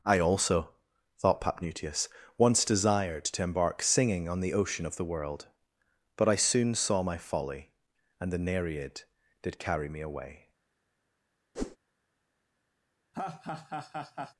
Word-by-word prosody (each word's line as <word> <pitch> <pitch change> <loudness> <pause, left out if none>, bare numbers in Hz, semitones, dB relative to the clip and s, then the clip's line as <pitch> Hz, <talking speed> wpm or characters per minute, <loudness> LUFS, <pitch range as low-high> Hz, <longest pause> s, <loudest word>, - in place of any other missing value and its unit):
"I 100 -2 +6
also," 95 +3 +3 0.5
thought - - +4
Paphnutius, 85 -3 -3 0.3
"once 120 -1 +7
desired 100 -5 +2
to - - -1
embark 90 0 0
singing 100 - +4
on 90 +1 -3
the 90 0 -2
ocean 100 -3 0
of - - -5
the 90 - -4
world. 75 -4 -6 0.7
But 110 0 +4
I 105 - +5
soon 120 +3 +4
saw 100 -3 +2
my 85 -2 -3
folly, 85 - -6 0.5
and 90 0 -4
the 90 - -2
Nereid 85 -6 -4 0.4
did - - -6
carry 75 -1 -3
me 75 0 -10
away." 75 -2 -11
90 Hz, 115 wpm, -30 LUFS, 85-100 Hz, 0.7 s, once